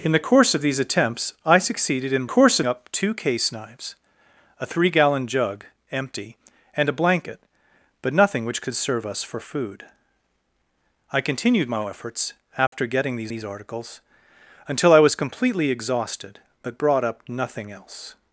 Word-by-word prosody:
In 160 -1 +1
the 160 - +5
course 250 +3 +5
of 155 - -2
these 145 -2 0
attempts 120 -3 0
I 170 +3 +8
succeeded 145 - -1
in 135 -1 0
course 260 - +5
up 125 0 -4
two 200 +3 0
case 125 - -1
knives, 115 +2 -12 0.6
a - - -7
three 175 +2 +1
gallon 145 -6 +3
jug, 115 -6 -3 0.3
empty, 130 -5 -7 0.4
and 150 -1 +2
a 145 - -1
blanket, 175 0 0 0.6
but 130 +2 -3
nothing 165 - +3
which 120 - -4
could 130 -3 -6
serve 115 -3 -2
us 100 - -5
for - - -9
food. - - -8 1.3
I - - +2
continued 180 - +1
my 105 -3 -4
efforts, 115 +3 -6 0.3
after 130 0 0
getting 130 0 -2
these 110 0 -8
these 115 -1 -9
articles, 105 +3 -11 0.7
until 160 +4 +4
I 155 - +11
was 150 -2 +6
completely 160 - -1
exhausted, 120 -2 -5 0.2
but 125 -1 -10
brought 145 -4 +2
up 115 - -5
nothing 120 -4 -7
else. 100 - -15
130 Hz, 160 wpm, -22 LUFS, 115-155 Hz, 1.3 s, I